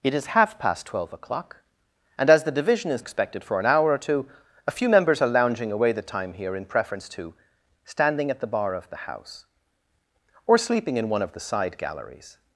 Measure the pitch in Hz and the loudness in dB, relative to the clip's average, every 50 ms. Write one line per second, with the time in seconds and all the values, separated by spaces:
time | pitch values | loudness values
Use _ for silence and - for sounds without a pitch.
0 | - - 143 147 127 - - 226 214 - - - - 104 85 - - - - 98 | 0 0 -2 -2 -6 2 4 4 4 4 2 -2 -2 -2 -2 -2 -8 -8 -6 -6
1 | 87 - - - - - 101 - - _ - _ _ _ _ _ _ _ _ _ | -6 -6 -10 -18 -10 -8 -8 -8 -8 _ -20 _ _ _ _ _ _ _ _ _
2 | _ _ _ - 139 143 156 156 - 160 131 143 143 202 240 214 - 175 135 117 | _ _ _ 0 6 8 8 6 6 -2 -2 -2 0 0 0 0 0 -4 -4 -4
3 | - - - - 101 - - 98 - - 107 95 98 120 143 156 156 156 143 135 | -6 -6 -4 -4 -4 -4 -4 -12 -6 -4 -4 0 2 4 4 4 4 2 0 0
4 | - - 151 139 135 - - - _ _ _ _ _ - - - 247 240 220 196 | 0 -2 -2 -2 -2 -6 -16 -20 _ _ _ _ _ -8 -4 -2 2 6 6 6
5 | 180 170 151 - 147 120 120 123 123 123 117 110 120 107 104 104 120 117 113 107 | 6 6 2 2 2 2 4 4 4 2 0 -2 -4 -4 0 2 2 2 0 -2
6 | - - - 98 95 92 87 98 98 92 95 95 98 - - 113 110 - 101 98 | -6 -6 -8 -6 -6 -8 -10 -8 -8 -6 -6 -8 -8 -2 -2 -2 -2 -2 -8 -12
7 | - - - - 85 82 - _ _ _ _ _ _ _ _ _ _ - - - | -12 -14 -12 -12 -12 -12 -14 _ _ _ _ _ _ _ _ _ _ -12 -2 0
8 | 151 151 151 147 143 143 131 - - 107 107 107 104 98 92 90 - _ - - | 0 0 2 0 -2 -4 -4 -6 -6 -4 -4 -2 -2 -2 -4 -6 -8 _ -16 -14
9 | - - 64 50 - - - - _ _ _ _ _ _ _ _ _ _ _ _ | -12 -12 -12 -12 -14 -18 -20 -20 _ _ _ _ _ _ _ _ _ _ _ _
10 | _ _ _ _ _ _ _ _ _ - 226 226 - - 233 220 220 156 127 117 | _ _ _ _ _ _ _ _ _ 4 4 4 4 0 -2 -2 -2 -2 -2 -2
11 | 110 110 107 104 98 87 - 87 - - - 104 95 90 87 - 82 73 78 73 | 0 0 0 0 -2 -4 -6 -14 -8 -6 -4 -2 -2 -4 -4 -6 -8 -8 -8 -10
12 | 55 53 71 73 - - - _ _ _ _ | -12 -14 -16 -20 -20 -20 -20 _ _ _ _